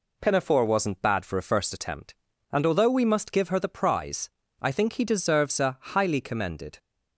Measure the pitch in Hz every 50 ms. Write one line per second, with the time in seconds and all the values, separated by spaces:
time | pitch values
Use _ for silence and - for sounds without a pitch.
0 | _ _ _ _ - 214 190 185 - - 156 131 120 107 110 107 - 104 95 _
1 | - 107 101 95 90 - 98 95 - - 113 104 - - - - - - 76 71
2 | - - - _ _ _ _ _ _ _ - 147 147 165 160 175 220 240 262 262
3 | 240 220 214 208 - - - 190 196 - 190 190 190 185 - - - 175 120 87
4 | 76 71 73 - - - _ _ _ _ _ _ - 135 135 - 208 226 - -
5 | 240 - 220 196 - - 156 151 147 143 - - 139 131 127 _ - - - 196
6 | 196 185 151 135 - - 123 113 101 90 80 71 73 76 - - _ _ _ _
7 | _ _ _